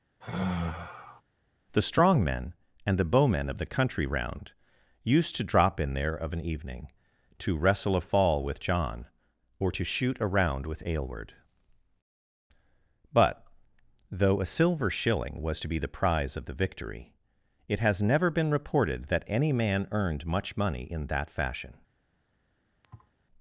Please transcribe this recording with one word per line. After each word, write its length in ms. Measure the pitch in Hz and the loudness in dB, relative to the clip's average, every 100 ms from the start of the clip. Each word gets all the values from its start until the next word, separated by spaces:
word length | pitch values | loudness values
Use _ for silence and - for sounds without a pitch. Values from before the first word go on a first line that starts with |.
| _ _ - 90 92 87 85 82 85 - - - _ _ _ _ _ | _ _ -10 -4 -2 -2 -4 -6 -12 -16 -20 -20 _ _ _ _ _
The 100 | 104 | 0
strong 420 | - - 180 165 | 2 4 6 6
men 300 | 78 62 65 - _ _ | 2 0 -6 -14 _ _
and 140 | - 95 | -2 0
the 60 | |
bowmen 440 | 85 127 143 78 69 | 4 4 4 2 -2
of 100 | 67 | -6
the 140 | - | -4
country 320 | - 127 - | -2 -2 0
round 460 | 69 69 60 - - _ _ _ _ _ | -2 -2 -4 -8 -16 _ _ _ _ _
used 320 | 110 147 165 - | 2 2 2 -4
to 80 | |
drop 340 | 101 98 92 - | 2 4 4 2
in 160 | 71 | -4
there 220 | 67 76 80 | -2 -2 -4
of 160 | 80 | -6
an 80 | 82 | -4
evening 480 | 82 78 76 62 76 _ _ _ _ _ | -4 -6 -6 -12 -14 _ _ _ _ _
to 180 | - 80 | -2 4
wrestle 380 | 90 98 101 | 4 4 2
a 60 | 92 | 0
fall 420 | - 98 92 73 | 2 4 4 4
with 160 | 69 69 | -2 -4
John 480 | - 90 67 57 58 _ _ _ _ _ | 0 0 0 -6 -14 _ _ _ _ _
or 100 | 95 | -4
to 140 | - | -2
shoot 320 | 87 - 127 131 | -4 -2 -2 0
a 80 | 104 | 0
round 400 | 98 87 67 69 | 2 2 0 -6
with 160 | 78 - | -6 -4
Aylward; 480 | 80 65 57 55 - _ _ _ _ _ _ _ _ _ _ _ _ _ _ _ _ _ | -4 -4 -8 -12 -18 _ _ _ _ _ _ _ _ _ _ _ _ _ _ _ _ _
but, 340 | 120 80 - - - _ _ _ _ _ | 4 4 2 -20 -20 _ _ _ _ _
though 300 | 90 98 98 | 2 4 4
a 60 | 92 | 0
silver 420 | - 170 165 107 | 2 2 2 -2
shilling 540 | - 113 95 58 - | 0 0 0 -2 -6
was 180 | 78 78 | -4 -4
to 100 | 78 | -4
be 120 | 80 | -4
the 80 | 71 | -4
prize 500 | - 92 80 69 69 | -2 0 2 -2 -6
of 80 | |
the 80 | 64 | -10
victory, 640 | 69 95 - 55 53 64 _ _ _ _ _ - | -4 -4 -4 -12 -12 -16 _ _ _ _ _ -6
it 120 | 104 | 0
has 240 | 110 98 | 2 2
never 260 | 104 147 175 | 2 2 2
been 220 | 156 156 | 0 0
reported 540 | 147 151 151 92 62 | -2 0 0 2 -2
that 180 | 64 85 | -2 -4
any 260 | - 107 151 | 0 0 0
man 360 | 127 110 98 98 | 0 0 -2 -2
earned 360 | 107 95 73 82 | -2 -2 -2 -2
much 300 | 90 - - | -2 -2 -4
money 300 | 101 65 64 | -4 -4 -6
in 180 | 80 73 | -6 -4
that 240 | 71 73 | -4 -4
fashion. 460 | - 67 60 - - _ _ _ _ _ _ _ _ _ _ _ - _ _ _ _ | -6 -6 -6 -14 -18 _ _ _ _ _ _ _ _ _ _ _ -20 _ _ _ _